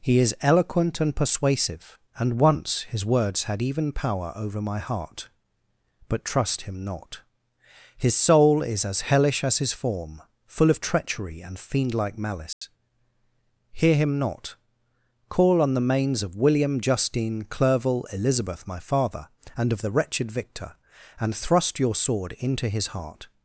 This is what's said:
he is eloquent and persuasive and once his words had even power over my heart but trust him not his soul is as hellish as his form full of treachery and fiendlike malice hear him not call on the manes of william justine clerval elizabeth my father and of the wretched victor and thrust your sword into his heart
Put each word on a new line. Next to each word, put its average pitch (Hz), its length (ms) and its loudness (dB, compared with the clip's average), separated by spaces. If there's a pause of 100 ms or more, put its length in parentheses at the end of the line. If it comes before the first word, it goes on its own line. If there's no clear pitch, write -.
he 123 140 4
is 123 240 4
eloquent 170 580 2
and 151 160 0
persuasive - 840 -2 (180)
and 120 220 0
once 127 500 2
his 101 160 -4
words 107 380 2
had 104 180 -4
even 139 300 -2
power 95 440 -4
over 107 240 -6
my 104 200 -2
heart - 500 -8 (800)
but - 160 -2
trust - 360 -2
him 95 220 -10
not - 380 -10 (760)
his 127 180 2
soul 151 480 6
is 110 200 -4
as 98 180 -4
hellish 139 420 2
as 135 160 0
his 135 140 -2
form 85 500 -6 (240)
full 160 240 4
of 151 100 2
treachery 87 640 -4
and 90 160 -12
fiendlike 113 600 -2
malice 101 520 -8 (1000)
hear 160 240 4
him 143 220 2
not - 380 -6 (720)
call 180 340 4
on 139 120 2
the 123 120 2
manes 131 380 0
of 92 140 -8
william 143 420 2
justine 113 640 -2
clerval 127 720 0
elizabeth 101 520 -2
my 90 140 -8
father 117 480 -2 (280)
and 120 160 0
of 104 100 -2
the 107 80 -2
wretched 123 400 -2
victor 107 460 -10 (420)
and 110 160 0
thrust - 460 2
your 120 160 2
sword 98 380 -4
into 127 340 -2
his 104 200 -2
heart 82 400 -12 (160)